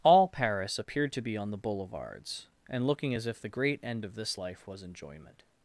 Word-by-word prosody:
All 190 0 +12
Paris 105 - 0
appeared 145 -1 0
to 130 - -2
be 110 -2 -3
on 105 0 -4
the 105 - -5
Boulevards, 100 -2 -6 0.2
and 125 0 0
looking 145 -2 +2
as 115 -1 -2
if 115 -1 -3
the 105 - -8
great 140 +6 +1
end 115 -3 -4
of 100 - -11
this 110 -2 -2
life 90 -1 -8
was 95 -1 -11
enjoyment. 80 -4 -15
110 Hz, 210 wpm, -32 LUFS, 95-130 Hz, 0.2 s, All